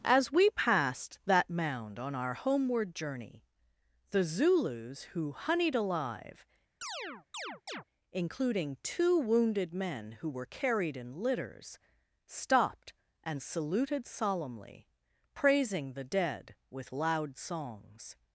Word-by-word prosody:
As 255 -1 +6
we 370 +7 +8
passed 430 - +2
that 185 -3 +6
mound 135 - -4
on 135 +2 -5
our 125 0 -2
homeward 250 - +1
journey, 135 - -8 0.6
the 195 - +3
Zulus 165 - +2
who 160 -5 -3
honeyed 325 - +1
alive, 180 - -2 1.7
including 180 - -2
two 350 -1 +3
wounded 220 - +2
men 165 - -5
who 155 +8 -6
were 125 -2 -7
carried 210 - 0
in 125 0 -10
litters, 245 - -4 0.5
stopped - - +1 0.3
and 155 -5 -5
saluted 240 - -1
solemnly, 165 - -4 0.5
praising 235 - +3
the 135 +1 -7
dead 160 0 -2 0.2
with 130 -1 -10
loud 155 0 -1
songs. 110 - -9
170 Hz, 110 wpm, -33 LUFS, -, 1.7 s, we